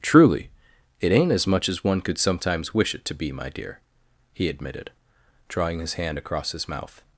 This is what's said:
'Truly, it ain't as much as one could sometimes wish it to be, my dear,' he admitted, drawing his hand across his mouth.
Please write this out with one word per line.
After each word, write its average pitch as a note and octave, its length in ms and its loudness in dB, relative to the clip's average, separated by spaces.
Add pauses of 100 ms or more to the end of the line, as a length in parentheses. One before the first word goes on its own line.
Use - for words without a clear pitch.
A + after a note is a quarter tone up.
'Truly, C3+ 480 6 (500)
it F2 120 2
ain't D#3 200 4
as G2 160 0
much F#2+ 220 2
as F#2 140 -6
one F#2+ 180 2
could F2 160 -4
sometimes E2+ 560 -2
wish A2 220 0
it - 100 -16
to D3+ 100 -8
be, D2+ 160 -6
my C2 180 -10
dear,' - 300 -12 (540)
he E2+ 160 -2
admitted, C2+ 420 -10 (560)
drawing E2+ 320 -4
his E2 140 -8
hand D#2 260 -6
across D2 360 -6
his - 160 -10
mouth. - 320 -10 (160)